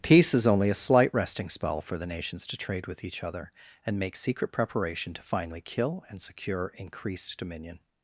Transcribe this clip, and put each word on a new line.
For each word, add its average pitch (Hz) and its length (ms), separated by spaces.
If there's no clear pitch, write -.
Peace 160 320
is 120 140
only 101 220
a 98 60
slight - 380
resting 98 340
spell 80 320
for 87 180
the 85 100
nations 85 400
to - 100
trade 92 300
with 90 160
each - 200
other 87 280
and 104 140
make 95 180
secret - 320
preparation 87 680
to - 80
finally 85 380
kill 151 480
and 98 140
secure 92 560
increased - 600
dominion. 82 420